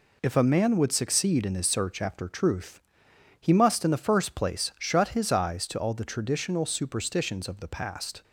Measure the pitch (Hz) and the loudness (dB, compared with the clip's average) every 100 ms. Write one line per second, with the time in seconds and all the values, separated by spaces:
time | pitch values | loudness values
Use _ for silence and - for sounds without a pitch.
0 | _ _ 135 147 127 156 226 208 139 - | _ _ 0 4 4 4 4 4 2 0
1 | 120 - 196 151 101 92 87 - 95 - | 0 0 2 0 0 -2 0 0 -2 -2
2 | 95 - 90 - 185 92 - - _ _ | -6 -4 -10 0 0 0 -6 -20 _ _
3 | _ _ _ _ - 180 233 - 165 151 | _ _ _ _ 4 6 6 4 0 0
4 | - 208 - - 92 85 - _ - 165 | 2 2 0 -4 -4 -2 -8 _ 0 2
5 | 202 233 214 101 87 87 - - 110 110 | 2 -2 0 0 0 -4 -6 -4 -4 -4
6 | 110 - 110 147 - 180 156 - 139 - | -6 -6 -2 -4 -2 -2 -2 -4 -4 -4
7 | - 180 156 98 - 95 - - 107 92 | -2 -4 -2 -6 -8 -10 -10 -8 -8 -8
8 | - - _ | -12 -12 _